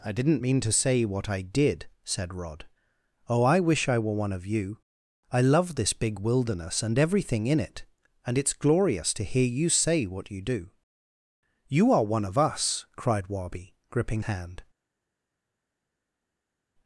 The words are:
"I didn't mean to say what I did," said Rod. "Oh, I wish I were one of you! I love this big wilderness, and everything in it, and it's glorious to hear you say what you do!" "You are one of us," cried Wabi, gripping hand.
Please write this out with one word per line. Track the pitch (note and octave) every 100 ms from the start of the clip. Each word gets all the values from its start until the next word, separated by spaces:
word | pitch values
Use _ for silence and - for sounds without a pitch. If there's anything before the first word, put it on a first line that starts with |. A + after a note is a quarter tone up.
"I | A2
didn't | G2+ C3+ C#3
mean | B2+ C3+
to | A2
say | G#2 C3+ B2+
what | A2 G2 G#2
I | G2
did," | F#2 C3+ C#3+ E2 - _
said | - - F2
Rod. | F2+ E2+ D#2 - _ _ _ _ _ -
"Oh, | A#2+
I | B2 F3+
wish | E3 D#3 -
I | A#2
were | G#2+
one | G#2+ G2+
of | F#2+ F#2+
you! | A2 F#2+ A2 _ _ _ _ _
I | B2
love | B2+ D3+ F3+
this | C#3+ G2+
big | - A2+ G2+
wilderness, | G#2+ B2+ A#2+ F#2 D#2+ -
and | A2+ A#2
everything | D#3+ G3+ - A2+ A2+
in | D3+
it, | F#2+ - - _ _ _
and | - B2
it's | C#3
glorious | - C#3+ E3+ F#3+ F#2+ -
to | -
hear | F#2+ B2+
you | B2+ B2 E3
say | - - E3 G2
what | F#2 -
you | G2
do!" | G#2 A#2+ E2+ _ _ _ _ _ _ _ _ _ _
"You | C#3 A#3
are | G3+
one | G#2 A2
of | G2 G#2
us," | D3+ - - - -
cried | - - G#2+ F#2+
Wabi, | G2+ F2+ F2+ F#2 _ _
gripping | B2 A2 A2+
hand. | G#2+ F#2+ F2 F2+ - _ _ _ _ _ _ _ _ _ _ _ _ _ _ _ _ _ _ _ _ _